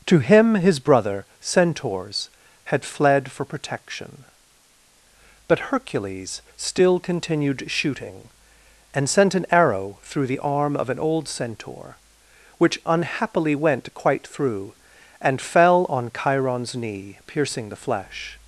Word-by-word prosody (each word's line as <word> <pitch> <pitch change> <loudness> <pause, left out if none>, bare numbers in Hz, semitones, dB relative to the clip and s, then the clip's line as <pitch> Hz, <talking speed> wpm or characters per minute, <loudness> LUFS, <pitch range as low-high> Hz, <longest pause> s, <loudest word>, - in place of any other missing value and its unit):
To 180 - +7
him 215 - +7
his 195 -5 +3
brother 110 -8 +2
Centaurs 130 - -1 0.4
had - - -1
fled 140 -2 +2
for - - -7
protection. - - -11 1.2
But - - +4
Hercules 95 -2 -5
still 180 -1 +3
continued 155 -6 -3
shooting, - - -4 0.6
and 140 -1 -1
sent 195 +4 +5
an 185 - 0
arrow 100 - +3
through 140 -3 -4
the 135 +2 -3
arm 145 0 -1
of - - -4
an - - -3
old 155 -1 -1
Centaur, 120 -5 -9 0.6
which 170 -1 +3
unhappily 170 -1 0
went 145 -3 0
quite - - -1
through 110 -6 -5 0.5
and 135 -2 0
fell 180 +1 +6
on 120 -2 -3
Chiron's 130 -2 -2
knee, 100 -4 -9
piercing 135 -6 -4
the 100 - -12
flesh. - - -7
140 Hz, 125 wpm, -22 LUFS, 120-170 Hz, 1.2 s, To